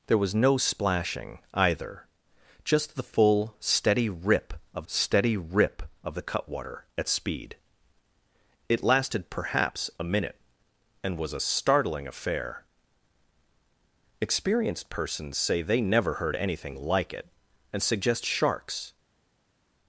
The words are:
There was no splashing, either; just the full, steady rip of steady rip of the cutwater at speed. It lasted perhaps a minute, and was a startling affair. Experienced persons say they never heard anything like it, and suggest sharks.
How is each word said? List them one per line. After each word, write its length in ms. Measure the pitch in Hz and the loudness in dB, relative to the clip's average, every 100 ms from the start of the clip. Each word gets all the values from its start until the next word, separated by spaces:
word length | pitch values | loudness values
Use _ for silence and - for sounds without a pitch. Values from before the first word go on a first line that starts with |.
| - | 2
There 100 | 113 | 2
was 180 | 98 | 4
no 220 | 104 131 131 | 4 4 4
splashing, 800 | - - 101 90 87 62 52 55 _ | 0 0 2 2 -2 -8 -10 -16 _
either; 540 | 101 92 - 53 50 - _ _ _ _ - | 2 2 2 -6 -12 -18 _ _ _ _ -12
just 320 | - 151 - | 0 0 0
the 80 | - | -8
full, 520 | - - 107 104 110 - | -2 6 6 6 0 -6
steady 500 | - - 110 107 117 | -2 0 2 2 0
rip 460 | 85 92 101 - - _ | -2 2 2 2 -12 _
of 120 | 87 78 | -12 -6
steady 520 | - - 101 117 107 | -4 2 2 4 0
rip 480 | 82 95 90 - - - | 0 2 2 0 -12 -10
of 120 | 80 | -8
the 100 | 78 | -8
cutwater 640 | - - - 71 64 60 - - | -4 -6 -4 -8 -8 -12 -10 -6
at 100 | - | -4
speed. 480 | - 104 73 53 - _ _ _ _ _ _ _ _ _ _ _ | -2 -2 -6 -8 -18 _ _ _ _ _ _ _ _ _ _ _
It 140 | 117 | 2
lasted 480 | 110 131 131 107 - | 4 2 2 -4 -4
perhaps 600 | - 87 - 87 - - - | -8 -2 -2 -2 -4 -10 -6
a 60 | |
minute, 360 | 85 104 - - _ _ _ _ _ _ | -2 0 -2 -8 _ _ _ _ _ _
and 140 | 98 85 | -6 -4
was 140 | 78 | -4
a 80 | 71 | -4
startling 680 | - - - 143 107 73 69 | -4 -2 2 2 2 -4 -8
affair. 580 | - - 78 62 - _ _ _ _ _ _ _ _ _ _ _ _ _ _ _ _ | -6 -4 -4 -4 -10 _ _ _ _ _ _ _ _ _ _ _ _ _ _ _ _
Experienced 720 | 107 - 185 233 170 87 - | -2 0 0 0 0 -4 -8
persons 480 | - 78 - 73 67 | -6 -4 -6 -6 -4
say 240 | - 87 | 0 0
they 180 | 82 120 | 2 2
never 340 | 101 110 87 | 4 2 2
heard 220 | 71 82 | -2 -4
anything 460 | - 98 80 73 67 | -2 -2 -4 -8 -8
like 320 | 71 95 90 | 0 0 0
it, 160 | - - _ _ _ _ | -10 -14 _ _ _ _
and 80 | 101 | -4
suggest 420 | - 107 117 117 | -2 0 0 0
sharks. 680 | - - 147 - - - - _ _ _ _ _ _ _ _ _ | -2 0 0 0 -6 -10 -12 _ _ _ _ _ _ _ _ _